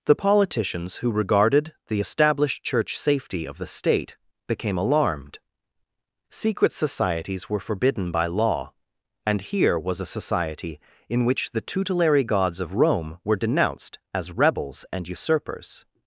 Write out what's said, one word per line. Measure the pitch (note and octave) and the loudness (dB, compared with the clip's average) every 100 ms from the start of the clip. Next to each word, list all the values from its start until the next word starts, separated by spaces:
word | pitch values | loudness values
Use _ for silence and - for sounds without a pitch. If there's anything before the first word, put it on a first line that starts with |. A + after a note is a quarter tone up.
The | - | 4
politicians | D3 G3+ G#3 G3 B2 G2 F2 F2 - | 4 6 4 4 0 -2 -2 -6 -2
who | A#2+ | -2
regarded | G#2+ G2 G#2 A2 C#3 D3+ _ _ | 0 2 4 6 4 0 _ _
the | G#2 | -2
established | G2 - D3+ C#3+ D3 - | -2 2 2 4 -2 -2
Church | - B2 G#2 - | -2 0 0 -2
safety | - C#3+ - F2+ C#2+ | 0 0 -2 -6 -6
of | D#2 | -6
the | F2+ | -6
state | - E3+ B2 C#2 - _ _ - | -2 0 0 -2 -14 _ _ -6
became | A#2 A2 F#2 | -2 0 0
alarmed. | G#2 D3+ A#2+ D2+ C#2 - _ _ _ _ _ _ _ _ _ | 2 2 2 -2 -10 -20 _ _ _ _ _ _ _ _ _
Secret | - A3 G3+ G3 | -2 -2 2 0
societies | - D3+ - G2 E2 E2 F#2+ - | 2 -2 0 0 0 -4 -8 -4
were | G#2 | -6
forbidden | - G2 B2+ A2+ F2+ | -4 0 0 0 -2
by | E2+ E2+ | -2 0
law, | F2+ A2+ D2 C2 _ _ _ _ _ - | 0 0 0 -4 _ _ _ _ _ -2
and | G#2 | -2
here | - G3+ B2+ E2+ | -2 2 2 2
was | E2+ F2+ | -2 -4
a | F#2 | -4
society | A2+ - G2 E2 D#2 E2+ D2 _ _ _ | -4 -2 -2 -2 -4 -8 -10 _ _ _
in | A#2+ A#2+ | 0 2
which | C3+ - | 0 -2
the | A#2 | -4
tutelary | - F#3+ G3 F3+ E3 D3 | -4 -4 -2 2 4 4
gods | A#2 G2+ F#2 F2 | 4 2 2 0
of | E2+ G2 | -4 2
Rome | D#3+ G#2 D#2+ E2 | 2 2 -2 -8
were | G2+ G#2 | -2 0
denounced | A2 D3+ G#2 C#2 - - _ | 2 2 0 -2 -10 -12 _
as | F#2+ E2+ | -6 -6
rebels | F2+ D3+ A2+ C#2+ - - | 0 2 2 -6 -8 -8
and | F#2 F2 | -8 -6
usurpers. | F2 - D#3 - - - - - _ | -6 0 -2 -2 -10 -8 -10 -12 _